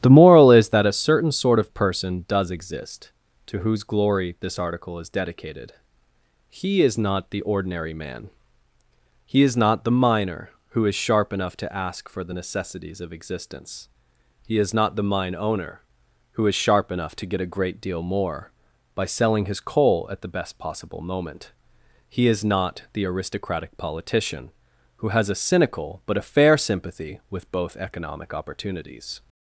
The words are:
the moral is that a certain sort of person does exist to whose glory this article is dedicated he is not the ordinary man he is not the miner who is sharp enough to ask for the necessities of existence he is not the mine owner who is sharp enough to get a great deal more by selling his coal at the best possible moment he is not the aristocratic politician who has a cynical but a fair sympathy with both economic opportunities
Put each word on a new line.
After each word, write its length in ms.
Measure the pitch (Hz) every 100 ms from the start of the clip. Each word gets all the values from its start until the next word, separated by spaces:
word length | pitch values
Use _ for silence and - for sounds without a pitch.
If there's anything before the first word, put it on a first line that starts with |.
the 80 | 127
moral 420 | 143 180 170 135
is 180 | 117 104
that 180 | 107 101
a 60 |
certain 380 | - - 156 156
sort 280 | 139 127 113
of 160 | 104
person 500 | - 101 90 92 90 85
does 220 | 101 87
exist 600 | 87 82 76 - - - _ _ _
to 140 | - 104
whose 240 | 110 110
glory 520 | - 107 104 98 90 85
this 180 | 92 -
article 400 | 87 85 - 85
is 140 | 82
dedicated 640 | 98 87 - 78 76 60 _ _ _ _ _ _ _ _
he 320 | - 190 196
is 160 | 139 110
not 320 | 104 98 -
the 120 | 101
ordinary 520 | 98 101 92 87 80
man 360 | 80 76 60 90 _ _ _ _ _ _ _ _ _
he 180 | _ 135
is 120 | 139
not 280 | 120 107 110
the 80 | 117
miner 580 | 123 123 110 95 82 80 _ _
who 160 | 117
is 100 | 107
sharp 360 | 98 - 110 101
enough 240 | 98 92 -
to 180 | 104
ask 340 | 98 92 - -
for 140 | -
the 100 | 87
necessities 720 | 90 - 98 85 90 85 -
of 120 | 85
existence 760 | 85 - 90 - 71 - - - _ _ _ _ _
he 180 | - 110
is 140 | 101
not 220 | 113 107
the 80 | 104
mine 320 | 101 98 92
owner 460 | 90 107 107 80 - _ _ _ _ _
who 140 | - 107
is 80 |
sharp 380 | - - 101 -
enough 240 | 90 78 -
to 100 | 95
get 140 | 92
a 140 | 90
great 260 | 98 92 -
deal 200 | 95 85
more 520 | 87 98 92 71 - _ _ _ _
by 100 | -
selling 420 | 95 - 113 107 98
his 120 | 101
coal 500 | - - 135 87 -
at 80 | 98
the 80 | 90
best 300 | 90 - -
possible 420 | 80 80 82 82
moment 500 | 85 92 85 71 - _ _ _ _ _ _
he 200 | - 120
is 160 | 107
not 380 | 104 95 90 - -
the 120 | 107
aristocratic 720 | 92 92 92 101 - 85 82 -
politician 720 | 80 80 - 113 - 71 85 _ _ _ _ _
who 120 | 107
has 200 | 113 101
a 60 |
cynical 680 | 98 - 180 151 - 76 - -
but 100 | 101
a 60 |
fair 340 | - - 147 151
sympathy 600 | - 95 - - 78 - _
with 200 | 95 -
both 260 | 92 87 -
economic 560 | 92 - 78 76 78
opportunities 880 | 76 76 73 101 90 69 60 - - _ _